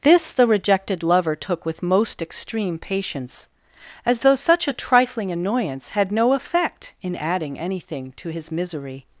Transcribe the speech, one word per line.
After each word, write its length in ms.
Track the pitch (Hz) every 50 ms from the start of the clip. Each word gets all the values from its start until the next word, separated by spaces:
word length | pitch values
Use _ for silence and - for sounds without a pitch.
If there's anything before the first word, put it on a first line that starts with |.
| -
This 300 | 285 339 349 - - -
the 140 | - 247
rejected 560 | 226 214 196 - - 196 190 - - 196 160 170
lover 320 | 165 175 185 170 160 151
took 300 | 151 - - 180 165 -
with 180 | 165 160 - -
most 380 | 175 185 196 226 - - -
extreme 580 | 165 - - - - - - 220 208 185 165 160
patience, 680 | - - 196 196 190 - - 143 127 123 - - - _ _ _ _ _ _ _ - - - - _
as 140 | 233 247 226
though 160 | - 269 277
such 320 | 262 - - 330 330 -
a 60 | 330 -
trifling 580 | - - - 254 247 262 254 - 233 202 190
annoyance 580 | 175 170 175 196 226 254 220 151 135 135 - -
had 220 | - 208 202 185
no 220 | 202 220 233 247 269
effect 600 | 262 - - - 349 349 - _ _ - - _ _
in 140 | - 180 175
adding 440 | - 151 156 151 - 160 143 139 -
anything 540 | 165 185 196 180 - - 165 139 131 131 131
to 120 | - - 170
his 220 | 156 165 151 -
misery. 540 | 160 165 180 175 - 147 139 135 131 135 _ _ _ _